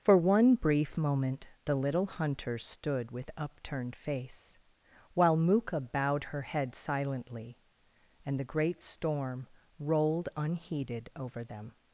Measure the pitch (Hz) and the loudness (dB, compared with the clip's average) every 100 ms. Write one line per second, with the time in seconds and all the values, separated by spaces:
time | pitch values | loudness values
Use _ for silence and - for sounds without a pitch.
0 | - 190 170 208 247 247 156 147 151 - | 8 6 8 6 6 6 4 4 2 0
1 | 151 139 131 131 - - - 139 139 165 | 0 2 0 -4 -10 -10 -2 0 0 0
2 | 196 - 156 139 - 117 - - 151 135 | -2 -2 -4 -2 -4 -6 -8 -8 -4 -4
3 | 117 120 131 - 147 - - 139 123 - | -4 -8 -10 -10 -10 -10 -8 -6 -6 -8
4 | - 139 127 - - - _ _ _ - | -6 -6 -6 -12 -14 -16 _ _ _ -20
5 | _ - 175 160 165 214 - 156 127 139 | _ 4 4 6 4 4 2 -6 -4 -2
6 | 139 143 - 147 135 156 131 - - 139 | 0 -2 -4 -8 -4 -4 -4 -6 -4 -2
7 | 139 131 - 117 117 - _ _ _ _ | -2 -4 -8 -12 -12 -18 _ _ _ _
8 | _ _ - 135 127 156 156 175 - - | _ _ -6 -4 -2 0 0 -2 -10 -4
9 | 160 147 131 127 131 - _ - 147 160 | -2 -2 -4 -6 -12 -18 _ -8 0 2
10 | 156 165 170 - 151 170 - 151 131 120 | 4 2 -4 -4 -2 -2 -4 -6 -4 -6
11 | 113 - 127 120 117 107 110 _ _ | -8 -10 -8 -8 -10 -10 -12 _ _